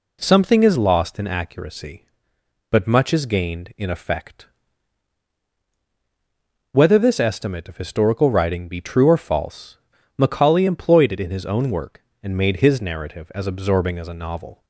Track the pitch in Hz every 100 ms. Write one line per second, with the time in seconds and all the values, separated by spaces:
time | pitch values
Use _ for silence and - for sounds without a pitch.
0 | _ _ - 196 185 226 220 156 101 87
1 | 85 - 101 90 87 - 90 - 73 -
2 | _ _ _ _ _ _ _ 113 101 120
3 | 131 160 131 101 87 85 87 - 98 87
4 | - 80 - _ _ _ _ _ _ _
5 | _ _ _ _ _ _ _ _ _ _
6 | _ _ _ _ _ _ _ 131 160 208
7 | 240 - 117 - 104 87 82 - 90 -
8 | 107 113 147 101 85 87 87 90 - 127
9 | 139 165 - 76 80 - - _ _ _
10 | _ - 135 - 147 170 190 170 - 170
11 | 127 95 87 95 - 107 135 87 69 -
12 | _ _ 101 95 95 95 139 135 92 80
13 | 76 85 82 101 95 92 95 95 90 87
14 | 85 85 82 85 78 -